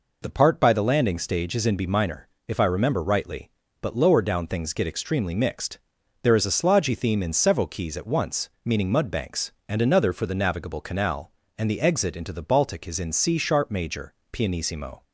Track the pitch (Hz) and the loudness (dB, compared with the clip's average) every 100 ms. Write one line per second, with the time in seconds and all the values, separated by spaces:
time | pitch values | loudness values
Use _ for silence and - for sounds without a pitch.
0 | _ _ 107 - 151 160 123 107 107 147 | _ _ -10 4 4 6 4 6 4 4
1 | 113 85 - 87 87 120 110 95 92 98 | 2 0 -2 -2 -2 0 0 0 0 0
2 | 98 - - _ - 113 98 92 131 110 | 0 -4 -14 _ -6 0 2 2 0 0
3 | 80 101 - 73 - _ _ _ - 110 | 2 0 0 -10 -12 _ _ _ -6 2
4 | 170 147 95 90 82 90 80 - 85 - | 4 6 4 -2 -2 -4 -4 -2 -2 -4
5 | - 156 90 87 123 - - - _ _ | -4 -2 -2 0 -2 -2 -12 -12 _ _
6 | _ _ 120 110 98 - 170 202 143 110 | _ _ 4 4 4 0 4 2 2 -2
7 | 117 107 87 80 196 165 90 - 82 73 | 0 0 0 0 2 2 -2 -4 -6 -8
8 | 107 151 90 - - _ 120 110 95 135 | -4 -4 -2 -6 -10 _ -2 0 2 0
9 | 127 82 65 - - _ - 107 120 185 | 0 -4 -6 -8 -10 _ -6 0 4 4
10 | 107 - 95 95 95 87 82 78 - 92 | 2 0 -4 0 0 -2 -6 -8 -6 -2
11 | 98 71 78 _ _ - 110 110 160 160 | -2 -2 -8 _ _ -6 -2 0 0 0
12 | 90 85 82 85 80 131 139 92 - 85 | -4 -4 -8 -10 0 2 2 -4 -8 -6
13 | 82 - - 165 - 147 - 98 82 - | -4 -2 -2 -2 0 0 0 -4 -4 -8
14 | 67 _ _ - 104 87 80 80 69 - | -12 _ _ -4 -2 -2 -4 -6 -10 -12
15 | _ | _